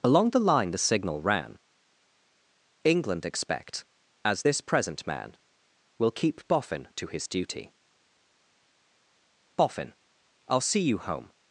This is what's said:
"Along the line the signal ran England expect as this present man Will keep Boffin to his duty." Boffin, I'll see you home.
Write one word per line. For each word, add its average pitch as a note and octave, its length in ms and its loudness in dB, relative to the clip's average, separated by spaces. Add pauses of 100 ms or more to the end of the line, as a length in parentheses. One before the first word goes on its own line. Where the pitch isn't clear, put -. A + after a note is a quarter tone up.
"Along F3 280 6
the C4 80 4
line C#3+ 320 4
the F2+ 60 -4
signal F#2 440 0
ran D#2 380 0 (1200)
England C#3+ 420 2
expect - 600 -6 (400)
as G#2 180 0
this C#3+ 200 0
present G#2 460 -4
man B1+ 300 -8 (640)
Will A2+ 140 0
keep - 360 -4
Boffin G2+ 500 -4
to F2+ 100 -8
his D#2+ 200 -8
duty." - 460 -6 (1800)
Boffin, F2+ 380 0 (520)
I'll C3 140 2
see - 200 0
you B2 180 0
home. C#2+ 320 -8 (200)